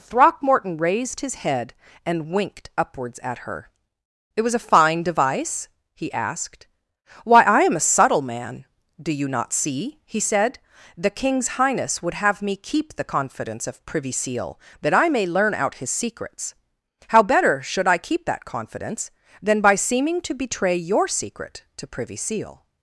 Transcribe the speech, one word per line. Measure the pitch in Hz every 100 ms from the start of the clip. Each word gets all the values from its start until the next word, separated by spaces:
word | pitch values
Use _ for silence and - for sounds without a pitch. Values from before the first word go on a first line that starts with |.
Throckmorton | - 233 302 320 269 262 190 156
raised | 165 208 254 -
his | 277
head, | - 165 131 117 _ - -
and | - 170 156
winked | 190 185 - - -
upwards | 165 - 123 -
at | 127 120
her. | - 80 - _ _ _ _ _ _
'It | -
was | 226
a | 226 -
fine | 190 156 165
device?' | 170 165 135 170 320 - - _ _
he | _ 156
asked. | 117 110 151 - - - _ _ _ _ -
'Why, | - 233
I | 202 233
am | 370
a | 175 -
subtle | - 240 202
man... | 131 120 117 127 - _ _ -
Do | 160
you | 143 139
not | 127 -
see?' | - - 131 226 _
he | _ 220
said. | - 202 226 - _ - - -
'The | 196
King's | - 269 262 240 -
Highness | 269 220 113 -
would | 175
have | 170 208 202
me | 202
keep | 196 - 302 302
the | - -
confidence | 156 135 - 113 110 -
of | -
Privy | - 160 135
Seal | - - 120 85 - - -
that | 147
I | 185 330
may | 269
learn | 185 175 214
out | - - -
his | 131
secrets. | - 240 - - - - _ _ _ _ _ -
How | 226
better | 202 311 285 139
should | 135 - 185
I | 175
keep | - 320
that | - -
confidence | - 120 110 - 98 220 - _ _ -
than | 196 214
by | 202
seeming | 202 - 247 294 349
to | -
betray | 262 - - 190
your | 180 170 233 370
secret | - 101 - - - _ -
to | 147
Privy | - 113 101
Seal? | - 214 95 71 _ _